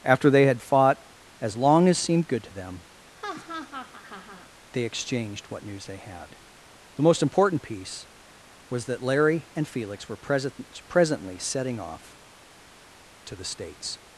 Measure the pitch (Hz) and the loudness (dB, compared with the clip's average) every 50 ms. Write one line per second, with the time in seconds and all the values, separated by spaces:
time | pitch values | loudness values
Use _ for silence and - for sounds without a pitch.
0 | - 143 127 - - 147 135 139 139 139 127 117 - - 143 135 135 135 143 - | 6 4 4 6 6 6 8 8 6 6 4 0 -2 2 4 6 6 6 4 2
1 | - - - - - - - - - 110 98 117 127 143 151 165 180 185 175 - | -6 -20 -20 -20 -20 -20 -12 -8 -8 -6 -4 0 4 6 6 6 6 4 4 2
2 | - - 165 165 165 - 131 113 - - - 98 90 92 92 90 - - - - | 0 0 0 0 0 0 -4 -6 -6 -10 -14 -12 -12 -12 -14 -16 -16 -20 -20 -20
3 | - - - - - 415 349 311 - - 330 320 294 - 294 269 247 - - 214 | -20 -20 -18 -12 -12 -12 -10 -12 -12 -12 -12 -12 -12 -12 -14 -16 -16 -16 -20 -20
4 | - - 220 190 185 214 196 180 - - - - - - - 131 120 113 - - | -20 -18 -18 -18 -18 -20 -20 -20 -20 -20 -20 -20 -20 -8 -6 -4 -4 -4 -6 -8
5 | - - 135 120 113 104 101 98 - - - - - 104 101 98 - - 98 95 | -6 -4 -4 -4 -4 -6 -10 -12 -12 -12 -14 -12 -12 -12 -12 -12 -12 -14 -14 -14
6 | - 107 90 87 78 - - - - - - - - - - - - - - - | -14 -16 -16 -16 -16 -18 -20 -20 -20 -20 -20 -20 -20 -20 -20 -20 -20 -14 -4 2
7 | 143 170 165 - 156 139 - - 196 202 180 139 - - 113 95 95 - - - | 4 4 4 4 2 2 4 4 2 4 2 -2 -6 -6 -10 -10 -10 -12 -14 -16
8 | - - - - - - - - - - - - - - 127 123 117 - 123 - | -16 -20 -20 -20 -20 -20 -20 -20 -20 -20 -20 -20 -12 -8 -8 -8 -4 -6 -6 -4
9 | 127 127 135 143 151 156 160 165 - - - 160 151 - - 127 113 98 101 - | -2 0 2 4 4 4 2 0 -4 -8 -6 -6 -6 -4 -4 -8 -6 -6 -10 -12
10 | - - 110 - - - 143 139 131 139 - - - - - - - - - 180 | -10 -12 -12 -12 -2 -2 -2 0 0 -4 -10 -10 -18 -16 -16 -20 -18 0 4 4
11 | 175 151 151 73 90 95 92 87 - - - 131 127 131 120 110 90 82 80 - | 4 4 2 -4 -6 -12 -10 -8 -8 -6 -4 -4 -4 -4 -6 -6 -8 -10 -12 -14
12 | - - - - - - - - - - - - - - - - - - - - | -16 -20 -20 -20 -20 -20 -20 -20 -20 -20 -20 -20 -20 -20 -20 -20 -20 -20 -20 -20
13 | - - - - - - - 92 92 - - - 98 82 73 - - - - - | -20 -20 -20 -20 -16 -16 -14 -12 -10 -12 -10 -10 -12 -12 -12 -12 -12 -12 -12 -12
14 | - - - | -16 -20 -20